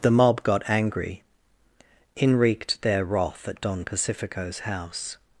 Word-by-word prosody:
The 125 - +5
mob 120 0 +6
got 100 -2 +1
angry, 110 0 -1 0.9
in 130 -2 +5
wreaked 115 -3 +2
their 100 -4 +2
wrath 95 -1 -2
at - - -8
Don 95 -3 -4
Pacifico's 90 -1 -3
house. 90 -4 -6
105 Hz, 135 wpm, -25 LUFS, 95-120 Hz, 0.9 s, mob